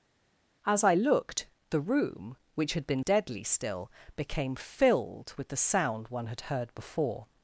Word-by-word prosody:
As 205 +1 +5
I 195 - +7
looked, 295 - +1 0.2
the 155 - +1
room, 135 - -2 0.2
which 155 +1 -1
had 165 -5 -4
been 135 -2 -2
deadly 195 - 0
still, - - -1 0.3
became 135 -3 -5
filled 250 - 0
with 140 - -8
the 140 - -8
sound 130 - +5
one 120 -1 -7
had 120 +2 -9
heard 125 -5 -6
before. - - -5
145 Hz, 155 wpm, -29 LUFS, 125-200 Hz, 0.3 s, I